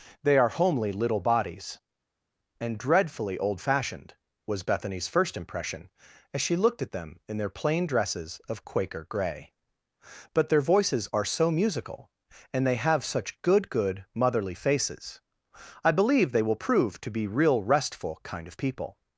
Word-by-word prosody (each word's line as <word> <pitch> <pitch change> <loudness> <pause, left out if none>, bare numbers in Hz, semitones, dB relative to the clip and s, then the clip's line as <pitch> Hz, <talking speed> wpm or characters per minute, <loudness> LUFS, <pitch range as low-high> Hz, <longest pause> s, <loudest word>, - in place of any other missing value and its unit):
"They 145 -1 +5
are 120 -2 +6
homely 140 - +1
little 110 +2 0
bodies, 115 +2 -1 0.8
and 115 -2 -4
dreadfully 140 - +1
old 100 -3 -2
fashioned," 135 -1 -2 0.3
was 100 -4 -3
Bethany's 95 -1 -2
first 180 0 +1
impression, 85 - -7 0.4
as - - -3
she 170 - +2
looked 230 +6 +2
at - - -5
them 85 -2 -9
in 110 0 -6
their 105 -1 -2
plain 160 - -1
dresses 90 - -2
of - - -7
Quaker - - -4
gray. - - -5 0.8
"But 160 - +3
their 150 -1 +5
voices 170 - +3
are 105 -1 +1
so 165 +7 +2
musical, 190 +7 -2 0.4
and 130 0 +1
they 125 -1 +3
have 155 +1 +2
such - - -4
good 195 +3 +3
good, 95 0 -1
motherly 115 -6 +1
faces, 140 +7 -2 0.6
I 165 - +6
believe 200 - +4
they 110 - +3
will 110 -1 +1
prove - - +1
to - - -7
be 110 -1 -3
real 125 +1 +3
restful - - 0
kind 85 0 -9
of 90 - -16
people." 135 -1 -5
120 Hz, 160 wpm, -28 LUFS, 100-160 Hz, 0.8 s, are